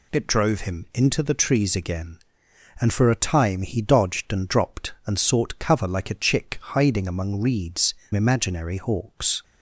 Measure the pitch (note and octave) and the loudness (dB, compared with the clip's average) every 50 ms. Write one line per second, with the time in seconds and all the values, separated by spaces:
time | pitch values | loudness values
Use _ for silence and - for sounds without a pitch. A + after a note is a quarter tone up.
0 | _ _ - D3 - - - A2+ G#2 G#2+ A2 F#2+ - G2+ F2+ E2 - - - A#2+ | _ _ -4 -4 -2 0 0 2 2 2 0 -2 -4 -6 -6 -8 -10 -8 0 2
1 | B2+ C#3 - - D3 C#3 C#3+ - - - C#3 A2+ G2+ F#2+ - G2 F2 - F2 E2 | 2 2 2 2 0 -2 0 -2 0 2 2 2 2 0 0 -2 -2 -4 -6 -6
2 | E2 E2+ E2 _ _ _ _ _ _ _ _ _ - _ _ - A#2+ A2+ - - | -8 -12 -14 _ _ _ _ _ _ _ _ _ -20 _ _ 0 0 0 4 4
3 | C3 A#2 A2+ - - - - D3+ B2+ G#2 F#2 F#2 F#2+ - - A#2 G#2 - C#3+ B2 | 4 4 4 2 0 2 2 2 2 2 0 -2 -6 -4 -4 -4 2 4 4 4
4 | G2 F2+ - - - _ G#2+ G2 F#2+ F2+ - A#2+ F#2 - _ - - - - _ | 4 2 -2 -8 -6 _ -4 -4 -2 0 0 0 0 0 _ -12 -12 -12 -14 _
5 | _ - G2+ F#2 - - - A#2 A#2 - - - - - E3 - A2 F2+ F#2 F#2+ | _ -2 2 2 4 4 4 2 0 -2 -6 -10 0 0 0 2 2 -4 -4 -4
6 | - - G#2 - - - - A#2 - - - - - - - C#3 C#3+ C#3+ A2+ G#2 | -4 -6 -8 -4 -2 -2 -2 -2 -2 -6 -12 -12 -10 -4 0 2 2 2 2 0
7 | F#2 F#2 F2 F#2 F#2+ G2+ G2+ G2 G#2+ C3+ B2+ G#2 F2 E2 E2+ - - - - - | -2 -2 -4 -4 -4 -4 -2 0 0 0 0 -2 -4 -6 -4 -2 -2 -2 -2 -6
8 | - _ G#2+ G2+ G#2+ A#2+ B2+ B2 - G2 F2+ E2 E2 E2+ F#2 F#2+ - - A2 F2 | -8 _ -2 0 2 2 0 0 -2 -4 -4 -6 -6 -6 -8 -6 -4 -4 -4 -4
9 | - - _ _ - - - - _ _ _ _ | -4 -10 _ _ 0 0 0 0 _ _ _ _